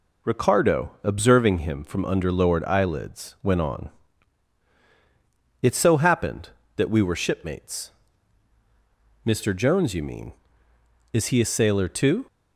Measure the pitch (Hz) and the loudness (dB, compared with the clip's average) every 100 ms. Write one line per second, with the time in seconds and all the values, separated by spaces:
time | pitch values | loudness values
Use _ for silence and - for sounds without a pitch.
0 | _ _ 117 113 - 202 117 71 - - | _ _ -6 0 2 2 2 0 -4 -6
1 | 104 101 113 123 113 90 80 69 73 95 | -6 0 4 6 4 0 -4 -8 -8 -6
2 | 85 95 90 90 90 85 - 98 95 71 | -2 0 0 2 2 2 0 0 0 -4
3 | 50 - - _ 98 90 76 60 - _ | -10 -16 -20 _ -2 0 -2 -6 -12 _
4 | _ _ _ _ _ _ _ _ _ _ | _ _ _ _ _ _ _ _ _ _
5 | _ _ _ _ _ _ 123 - 175 156 | _ _ _ _ _ _ 0 4 4 4
6 | 175 165 78 55 - _ _ - 90 110 | 2 2 -2 -8 -16 _ _ -4 0 2
7 | 92 85 - 151 82 - - - - _ | 2 -2 -4 -4 -6 -12 -12 -14 -14 _
8 | _ _ _ _ _ _ _ _ _ _ | _ _ _ _ _ _ _ _ _ _
9 | _ _ 117 110 110 92 123 190 147 92 | _ _ -2 0 -2 0 0 2 0 -2
10 | 71 57 57 - _ _ _ _ _ _ | -6 -10 -14 -18 _ _ _ _ _ _
11 | _ 113 - 123 110 - 110 101 90 - | _ -4 0 0 0 2 2 2 -2 0
12 | 139 202 - _ _ | 0 0 -6 _ _